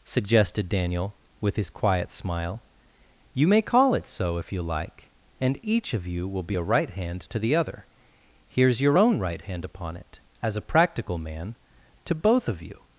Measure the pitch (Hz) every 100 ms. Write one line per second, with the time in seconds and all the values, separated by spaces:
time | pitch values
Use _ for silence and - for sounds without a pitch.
0 | - 127 101 113 101 - 90 98 87 87
1 | 98 - _ _ 104 104 98 - 107 90
2 | 90 - 92 85 85 107 _ _ _ _
3 | _ _ _ 127 160 214 - 247 269 131
4 | - - 90 85 - 92 82 78 82 -
5 | - _ _ _ 131 135 220 226 - 107
6 | 87 87 92 95 85 92 87 120 156 92
7 | 87 90 - 110 113 160 147 - - _
8 | _ _ _ _ _ - 131 117 143 156
9 | 226 156 90 82 - 90 85 - 85 85
10 | - - _ _ 110 104 - 160 175 -
11 | 104 85 80 80 92 113 _ _ _ _
12 | - 160 208 247 - 87 82 98 _